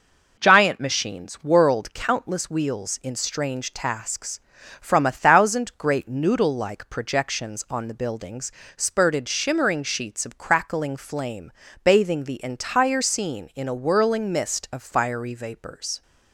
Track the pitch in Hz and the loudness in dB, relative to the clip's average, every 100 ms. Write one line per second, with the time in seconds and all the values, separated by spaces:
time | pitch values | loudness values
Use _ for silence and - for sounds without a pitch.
0 | _ _ _ _ 190 190 196 - 135 - | _ _ _ _ 8 8 8 0 -4 -2
1 | 107 95 90 - 147 170 156 117 - - | -4 -10 -14 -12 4 6 6 4 -4 -8
2 | - 247 - 180 - 160 147 110 98 - | -2 -2 -2 -6 -2 -2 -2 -4 -6 -8
3 | 131 120 - - 143 127 123 - 131 113 | -8 -6 -6 -4 -4 -4 -8 -6 -6 -6
4 | - - - - _ _ - - - 170 | -8 -10 -10 -14 _ _ -20 -20 0 2
5 | 139 - 151 170 214 240 240 _ 147 143 | 2 2 8 8 6 0 -6 _ 0 0
6 | - 131 160 247 175 131 104 104 - - | -2 -2 0 2 0 0 -6 -8 -10 -8
7 | 117 139 135 - 113 107 - 123 113 113 | -2 -2 -2 -6 -8 -10 -8 -6 -6 -6
8 | 123 113 90 120 - - - - - - | -6 -6 -10 -10 -12 -14 -20 -6 -4 2
9 | 175 147 123 - - 330 247 156 139 - | 2 2 -4 -4 0 2 2 0 -4 -6
10 | 113 - 120 - - 165 - 160 147 135 | -6 -8 -10 -10 0 0 0 -4 -4 -6
11 | - 147 127 107 92 _ - - 180 202 | -8 -6 -6 -8 -14 _ -20 0 6 6
12 | 185 160 127 - 127 123 - 247 262 269 | 4 -2 -4 -8 -8 -8 -2 0 2 0
13 | - - 185 113 85 - 131 127 139 196 | -2 -2 -4 -6 -10 -8 -6 -4 0 2
14 | 220 220 208 170 110 - - 131 - 127 | 2 0 -2 -2 -2 -6 -8 -14 -2 0
15 | 120 120 120 120 113 113 - - - - | 0 -4 -6 -8 -10 -12 -16 -12 -10 -10
16 | _ _ _ | _ _ _